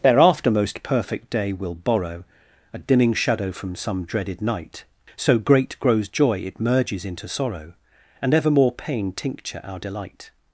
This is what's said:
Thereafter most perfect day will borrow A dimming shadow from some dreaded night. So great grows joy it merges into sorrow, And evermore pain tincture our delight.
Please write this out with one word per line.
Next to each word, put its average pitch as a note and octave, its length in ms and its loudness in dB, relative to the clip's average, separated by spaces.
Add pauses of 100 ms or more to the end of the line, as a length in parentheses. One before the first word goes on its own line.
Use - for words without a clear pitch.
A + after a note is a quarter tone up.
Thereafter C#3 480 6
most G#2 320 0
perfect - 480 -4
day G2+ 240 -2
will F2+ 220 -6
borrow F2 480 -2 (480)
A - 60 -12
dimming B2 340 4
shadow G#2+ 400 -2
from F#2 240 -8
some F#2+ 280 -4
dreaded F#2+ 360 -4
night. G2+ 440 -6 (320)
So B2 220 2
great C3+ 400 2
grows A2 300 2
joy A#2+ 300 0
it F#2 200 -8
merges A2+ 460 -2
into F#2 240 -10
sorrow, F2 460 -6 (480)
And C3 100 2
evermore C#3+ 400 4
pain G#2+ 400 -4
tincture - 500 -8
our F#2+ 160 -10
delight. G2 520 -10 (240)